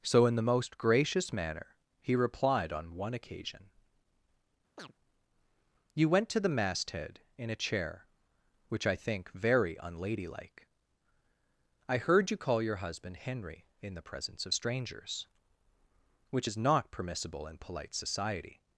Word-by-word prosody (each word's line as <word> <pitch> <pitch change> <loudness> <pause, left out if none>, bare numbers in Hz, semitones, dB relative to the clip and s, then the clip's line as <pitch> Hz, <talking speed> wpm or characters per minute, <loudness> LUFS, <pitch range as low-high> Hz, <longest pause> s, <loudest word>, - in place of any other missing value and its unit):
So, 120 -2 +8
in 120 -1 +4
the 115 - +2
most 120 +2 +2
gracious 145 +11 +4
manner, 80 -8 -5 0.3
he 125 - +2
replied 125 +2 +2
on 85 +3 -7
one 100 +6 -5
occasion: 100 -4 -9 2.2
"You 155 +1 +5
went 195 +6 +5
to 225 - +2
the 200 -2 +2
masthead 95 - -1 0.2
in 115 -1 -6
a - - -2
chair, - - -2 0.6
which - - -2
I - - +4
think 105 -6 -4
very 95 -4 +3
unladylike. 90 +1 -8 1.2
I 125 - +2
heard 185 - +5
you 220 - 0
call 120 -10 +2
your 110 -2 -1
husband 90 -1 -8
'Henry' 105 -9 -8 0.2
in 100 -2 -8
the 85 - -11
presence - - -6
of - - +4
strangers, 120 -1 -2 1.0
which 125 -2 0
is 110 -1 -4
not 145 +7 +4
permissible 85 -3 -6
in 80 0 -13
polite - - -10
society. - - -3
115 Hz, 135 wpm, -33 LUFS, 90-130 Hz, 2.2 s, So